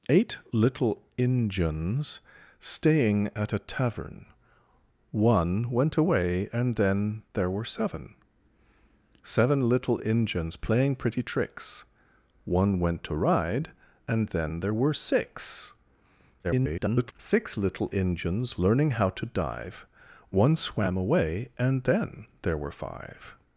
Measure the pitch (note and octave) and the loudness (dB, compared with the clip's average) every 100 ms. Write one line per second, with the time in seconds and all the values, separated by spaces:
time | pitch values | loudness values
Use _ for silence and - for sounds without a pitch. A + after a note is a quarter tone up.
0 | - D#3+ A#3+ - - A2+ A#2 - A#2+ G2+ | 4 4 4 -8 -4 2 2 2 -2 -2
1 | _ - B2 B2+ A2 F#2+ E2 D#2 E2+ B2+ | _ -2 0 2 0 0 0 0 -2 -4
2 | D3 - - - - _ - - D#3 D#3 | -4 -8 -14 -20 -20 _ -4 2 4 4
3 | A2+ G#2 G#2 A2 G#2 G#2 - - B2 - | 4 2 0 -2 -2 -4 -4 -4 -2 -4
4 | - - - _ _ _ _ _ _ _ | -12 -14 -20 _ _ _ _ _ _ _
5 | _ G#2+ A2+ G#2+ E2+ F#2+ A#2+ B2 D#3 D#3+ | _ 2 4 4 2 0 0 0 2 2
6 | C3+ A#2 F2 F2+ G#2 A#2 B2 A2+ G2 G2 | 2 2 2 0 -2 -2 -2 2 2 2
7 | G#2 G#2+ - - F#2 G2 A2+ - A3 - | -2 -4 -8 -2 -2 -2 -6 -4 -4 -6
8 | C2 - _ _ _ _ _ _ _ _ | -14 -20 _ _ _ _ _ _ _ _
9 | _ _ - - A#2+ C#3+ A#2+ B2 B2+ A#2 | _ _ -4 2 4 4 4 2 2 -2
10 | G#2+ A2+ A2 F2+ E2 - - A#2 C3+ C3 | 2 2 2 -2 -4 -6 0 2 2 0
11 | A#2 A#2+ - - - - - - - _ | -2 -2 -4 -4 -4 -6 -12 -12 -16 _
12 | _ _ _ _ - F2 G2+ F#2 E2+ E2+ | _ _ _ _ -2 2 4 2 0 -2
13 | - D#2 A#2+ D#3+ E2 A#2 E3 - _ _ | -4 -2 0 0 0 -4 -6 -12 _ _
14 | - A2+ G#2+ E2+ D#2+ E2 G2 A2 C#3 D3 | -4 -2 0 -2 -2 -4 -2 0 0 0
15 | - C4+ - - - - - - _ _ | 0 0 -2 -8 -6 -6 -10 -16 _ _
16 | _ _ _ _ F2+ B2+ B2+ E2 G2 B2 | _ _ _ _ -2 0 0 -2 0 0
17 | A#2+ - - A3 A3 - G2 - G2+ G2 | -2 -4 0 2 0 0 -2 0 -2 0
18 | F#2 E2+ E2+ G2 B2 - F2+ B2 D3+ A2+ | 0 0 -2 -2 -4 0 2 4 2 2
19 | G2 - - - D2 A#1 - - - _ | 0 -2 -6 -4 -4 -4 -10 -14 -20 _
20 | - - _ F#2+ B2 D#3+ - - G2+ F#2 | -20 -20 _ 4 4 4 0 0 0 0
21 | F#2 E3 E2 F2 B2 - B2+ C3 B2+ F#3 | 0 2 0 -2 -8 -2 0 0 0 0
22 | G#3 - A2+ _ F#2 D#2 D2 - - - | -2 -10 -20 _ -4 -2 -4 -8 -10 -10
23 | - - - - _ | -14 -16 -20 -20 _